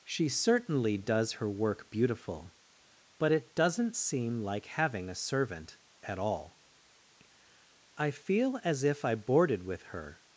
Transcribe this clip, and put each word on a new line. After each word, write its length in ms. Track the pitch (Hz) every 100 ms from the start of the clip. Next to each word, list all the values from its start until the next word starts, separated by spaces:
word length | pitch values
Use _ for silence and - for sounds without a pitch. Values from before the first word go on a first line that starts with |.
She 240 | - - 156
certainly 680 | - - 240 233 143 113 104
does 360 | 98 110 113
her 160 | - 107
work 400 | 101 107 104 -
beautiful, 600 | 107 120 110 - 80 87 _ _ _ _ _ _ _
but 140 | 156
it 240 | 156 127
doesn't 420 | - 170 170 233
seem 480 | 226 - 131 117 117
like 240 | 101 104 -
having 440 | - 160 107 92
a 60 | 90
servant 640 | - 135 127 82 76 - _ _
at 140 | - 92
all. 380 | 107 85 73 - _ _ _ _ _ _ - _ - - _ _ _ -
I 140 | 151
feel 480 | 135 - 196 262 254
as 200 | 175 139
if 200 | 143 143
I 120 | 131 110
boarded 480 | 104 139 175 101
with 200 | 92 90
her!" 380 | - 90 76 76 _